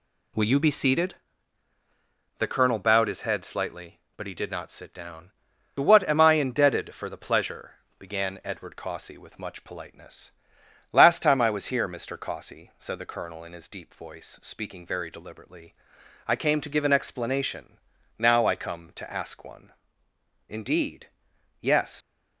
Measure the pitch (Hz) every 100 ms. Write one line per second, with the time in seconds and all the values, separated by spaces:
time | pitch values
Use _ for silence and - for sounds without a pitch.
0 | _ _ _ 110 107 139 151 - 131 139
1 | 185 - _ _ _ _ _ _ _ _
2 | _ _ _ _ 107 - 127 110 107 113
3 | 107 95 117 104 - 101 95 87 85 _
4 | _ - 98 90 101 92 85 - 82 -
5 | 87 82 87 _ _ _ _ - 147 208
6 | 175 151 160 156 135 120 143 113 87 -
7 | 101 92 - 110 98 82 - - _ _
8 | 98 101 98 95 98 95 90 - 92 87
9 | - 76 85 - 92 - - 85 80 -
10 | 80 - - _ _ _ _ _ _ 123
11 | 165 165 160 135 117 104 - 127 98 87
12 | - 87 - 82 - 76 87 _ - 92
13 | 92 - 85 82 85 87 - 98 82 -
14 | 82 82 - - - - 107 92 87 92
15 | 85 85 87 80 - 90 82 _ _ -
16 | - - - 120 156 151 143 147 143 139
17 | - - 117 135 135 80 - _ _ _
18 | _ _ 117 120 110 92 107 85 82 -
19 | - 98 85 - 67 53 101 _ _ _
20 | _ _ _ _ _ 110 107 160 110 76
21 | - _ _ _ _ _ 120 143 - -
22 | - _ _ _